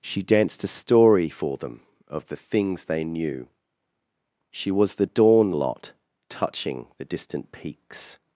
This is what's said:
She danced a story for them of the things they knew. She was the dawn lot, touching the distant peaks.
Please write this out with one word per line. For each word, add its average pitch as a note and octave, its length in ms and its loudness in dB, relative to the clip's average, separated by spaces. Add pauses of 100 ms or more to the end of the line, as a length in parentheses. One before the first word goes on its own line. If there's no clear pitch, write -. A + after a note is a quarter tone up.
She - 200 -6
danced G#2+ 420 2
a G2+ 40 -4
story A2 600 4
for C#2+ 280 -6
them A#1 240 -12 (260)
of D#2 200 -10
the - 80 -8
things G2 500 -4
they D#2+ 180 -4
knew. D#2+ 440 -6 (1000)
She - 220 -6
was G2 240 0
the G2+ 100 0
dawn A2 480 4
lot, C#2+ 440 -4 (360)
touching - 580 -8 (120)
the C#2+ 60 -12
distant - 460 -10
peaks. - 680 -16 (160)